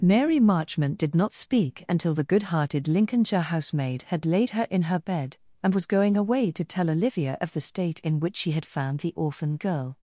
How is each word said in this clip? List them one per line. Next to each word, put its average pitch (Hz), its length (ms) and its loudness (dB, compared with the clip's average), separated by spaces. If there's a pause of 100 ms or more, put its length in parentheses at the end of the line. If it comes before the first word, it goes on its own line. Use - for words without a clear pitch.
Mary 269 360 4
Marchmont 160 580 2
did 151 160 -2
not 185 180 2
speak - 560 -2
until 170 280 0
the 151 80 0
good 190 180 2
hearted 151 460 -2
Lincolnshire 208 540 2
housemaid 147 680 -2
had 165 180 -4
laid 185 240 2
her 226 220 -2
in 185 120 2
her 175 140 0
bed, 160 400 -4 (240)
and 190 140 2
was 190 100 0
going 202 320 2
away 208 340 2
to 170 120 -6
tell 170 260 -2
Olivia 160 500 0
of 165 140 -4
the 151 80 -2
state 175 380 -4
in 156 200 0
which 170 160 -2
she - 180 -2
had 156 120 -2
found 139 360 -4
the 170 140 -4
orphan 151 420 -4
girl. 143 420 -4 (200)